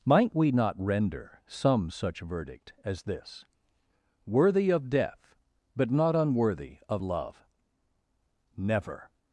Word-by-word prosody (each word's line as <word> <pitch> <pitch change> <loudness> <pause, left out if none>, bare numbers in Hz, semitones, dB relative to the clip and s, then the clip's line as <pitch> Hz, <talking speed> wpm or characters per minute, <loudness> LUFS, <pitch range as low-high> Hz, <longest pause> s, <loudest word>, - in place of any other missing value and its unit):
Might 220 +2 +6
we 155 -2 +4
not 115 -6 +1
render 100 -1 -2
some 110 -12 +1
such 90 -2 -6
verdict 85 -4 -10
as 95 -4 -6
this? - - -9 0.8
'Worthy 195 - +4
of 165 -8 +1
Death, 140 0 -2 0.4
but 130 -3 0
not 160 +4 +3
unworthy 115 - 0
of 105 -3 -3
Love!'" 95 -2 -6 1.1
"Never!" 105 +2 -3
110 Hz, 115 wpm, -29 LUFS, 95-150 Hz, 1.1 s, Might